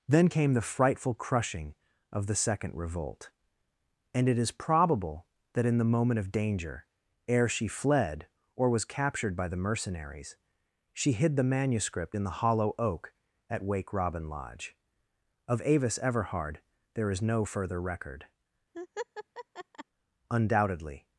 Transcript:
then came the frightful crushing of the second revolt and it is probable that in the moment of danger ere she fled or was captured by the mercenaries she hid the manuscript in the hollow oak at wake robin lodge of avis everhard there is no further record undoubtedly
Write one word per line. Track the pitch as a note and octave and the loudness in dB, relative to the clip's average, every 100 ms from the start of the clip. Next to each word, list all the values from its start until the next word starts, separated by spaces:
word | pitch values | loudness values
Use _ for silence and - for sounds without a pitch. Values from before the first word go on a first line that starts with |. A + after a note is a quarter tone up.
| - | 4
then | D3+ F3+ | 6 6
came | D#3 D3 | 6 4
the | B2 | 2
frightful | - - C3 C3 C3 | 0 4 4 4 -4
crushing | A2+ - B2+ - F2+ D2+ - _ _ _ | -4 0 0 0 -6 -8 -12 _ _ _
of | G#2+ G2+ | -6 -2
the | |
second | G#2 - G2+ - | -2 0 -2 -4
revolt | D2 E2+ E2+ C#2+ G#1+ - _ _ _ _ _ _ _ _ | -6 -6 -6 -6 -10 -20 _ _ _ _ _ _ _ _
and | B2+ B2+ | 0 2
it | A#2 | 2
is | A#2 | 0
probable | - - D#3+ F3 B2 E2+ D#2 - _ _ | -4 2 4 4 2 -2 -8 -14 _ _
that | - | 0
in | A#2+ A#2 | 2 4
the | |
moment | A#2 A#2 A#2+ A2+ | 4 4 4 2
of | F#2+ | 0
danger | G#2+ G#2+ G2+ E2 B1 _ _ _ _ - | -2 0 -2 -4 -10 _ _ _ _ 0
ere | A#2+ A#2+ | 2 4
she | - G#2 | 0 -4
fled | - C3+ C#3+ F2+ D#2 - _ _ | -2 2 4 2 -4 -12 _ _
or | - B2+ | 0 2
was | A#2 | 2
captured | - - C#3 - A2 | 0 -2 -2 0 -4
by | F2+ F2+ | -2 -2
the | F2+ | -2
mercenaries | F#2+ A2+ G#2 F2 D2 D2 C#2+ - _ _ _ _ _ | -2 -2 -4 -6 -8 -12 -14 -18 _ _ _ _ _
she | - D3+ | -4 -2
hid | G#2 E3 C#3 | 2 2 2
the | |
manuscript | B2+ C3 C3+ A2+ - - E2+ | 2 2 2 0 -2 -4 -4
in | G#2 | -2
the | G2 E2 | -2 0
hollow | A#2 A2+ G#2+ - | 2 2 0 0
oak | A2+ E2 - _ _ _ _ | -2 -2 -10 _ _ _ _
at | A2+ | -4
wake | G2 G2 - | -2 -2 -2
robin | G2 F2 E2 D#2 | -2 -2 -2 -8
lodge | D2 B1 A#1+ - _ _ _ _ _ _ _ - | -10 -12 -14 -18 _ _ _ _ _ _ _ -4
of | A#2+ | -2
avis | - D3+ B2 - | 4 4 4 0
everhard | B2+ A#2+ F#2+ F2+ D2+ D#2+ _ _ _ | 0 0 -2 -4 -4 -8 _ _ _
there | - G#2+ | -2 -2
is | F#2 | 0
no | A2 A2+ | 0 0
further | G#2 G#2 F#2 F2+ | 0 -2 -4 -4
record | F2+ E2+ - C2 - _ _ _ _ E4+ F4+ - A#4 G#4+ - A#4 - F4+ - - - _ _ _ _ | -4 -6 -10 -14 -18 _ _ _ _ -14 -10 -10 -10 -12 -16 -18 -18 -18 -18 -18 -20 _ _ _ _
undoubtedly | A#2 A2 G#2+ G#2 F2 D#2 C#2+ _ | -2 2 2 2 -2 -8 -12 _